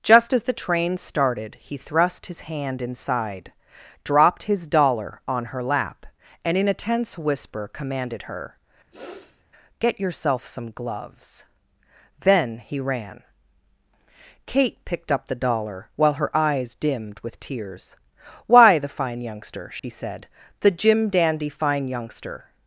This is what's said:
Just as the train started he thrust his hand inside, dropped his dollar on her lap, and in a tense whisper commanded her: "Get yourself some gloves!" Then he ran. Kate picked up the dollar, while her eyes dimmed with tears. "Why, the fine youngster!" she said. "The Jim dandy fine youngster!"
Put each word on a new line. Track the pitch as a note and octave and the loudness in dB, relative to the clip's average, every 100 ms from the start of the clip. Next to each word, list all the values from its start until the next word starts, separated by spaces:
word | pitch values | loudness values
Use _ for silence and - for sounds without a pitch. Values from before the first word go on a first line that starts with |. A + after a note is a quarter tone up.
Just | - A#3 A3+ | 10 8 8
as | B3 | 0
the | - | 0
train | - - E3+ E3+ F3+ | -4 -2 0 0 0
started | - - C3+ A#2 A2 - | 0 2 2 0 -8 -12
he | - C#3 | -10 -10
thrust | - D#3 F3 - - | -2 2 2 0 -6
his | E3+ | -10
hand | - D#3 C#3 C3 | -6 -6 -4 -4
inside, | B2 B2 - B2 A2 G2 - _ _ - - - | -4 -4 0 0 -2 -8 -14 _ _ -20 -20 -16
dropped | - D3 D#3+ - | 2 6 6 4
his | - G3+ D#3 | -2 -2 2
dollar | D#3+ C#3+ A#2 G2 - - | 4 4 2 -4 -10 -4
on | B2+ A#2 | -4 -4
her | C3 | -6
lap, | B2 C#3 G2+ - - _ _ - | -2 -2 -2 -8 -20 _ _ -6
and | E3+ F#3 | -2 0
in | G3+ | 0
a | |
tense | G3 G#3+ A#3 A#3 - | 0 -2 -2 -2 -2
whisper | D3+ C#3+ - A2 G#2 | -2 -2 -2 -6 -8
commanded | - C3+ C3+ B2 A2+ | -8 -6 -4 -6 -8
her: | - F#2+ D2 _ _ _ _ - - G4 - _ _ _ _ _ | -8 -10 -10 _ _ _ _ -16 -14 -14 -18 _ _ _ _ _
"Get | A#3 - | -2 -2
yourself | F#3+ - D#3 B2+ - | -4 0 0 0 -4
some | - A#2 | -8 -8
gloves!" | - A#2+ G#2 F#2 _ - - - _ _ _ _ _ _ _ | -8 -8 -8 -10 _ -10 -10 -12 _ _ _ _ _ _ _
Then | F#3 G3 B2 A2+ | 2 4 2 -6
he | - C#3+ | -8 -6
ran. | C3 B2+ G2+ - _ _ _ _ _ _ _ _ _ _ - _ - | -4 -4 -6 -14 _ _ _ _ _ _ _ _ _ _ -20 _ -2
Kate | C4 C4 _ | 0 0 _
picked | - F3 - | -8 -8 -2
up | C3+ - | -4 -2
the | |
dollar, | A#2+ B2+ A#2 G#2+ F#2+ - - | -2 0 0 -4 -10 -12 0
while | D3+ | 2
her | C#3+ D#3 D#3 | 2 -2 0
eyes | D#3 C#3+ B2 - | 0 0 -4 -2
dimmed | D3+ B2+ G#2+ G2+ | -2 -2 -6 -10
with | A#2 - | -10 -10
tears. | - B2+ G2 F#2 - - _ _ - - - | -8 -6 -8 -10 -12 -14 _ _ -20 -20 6
"Why, | A#3+ A3+ D#3+ | 8 10 6
the | C#3 | 0
fine | - C3 A#2+ | -4 -4 -4
youngster!" | A#2+ G#2+ - G2 G2+ | -8 -8 -10 -12 -10
she | - B2 | -8 -8
said. | - A2+ F#2+ - _ - _ | -6 -6 -8 -14 _ -20 _
"The | G3+ | 2
Jim | E3+ A3 A3 A3 | 4 4 4 2
dandy | F#3 E3 D#3 D3+ | 2 2 2 -4
fine | - D3 C#3+ C3+ | -2 0 0 -2
youngster!" | B2+ A2+ - G2 D2 - _ | -4 -6 -8 -8 -12 -16 _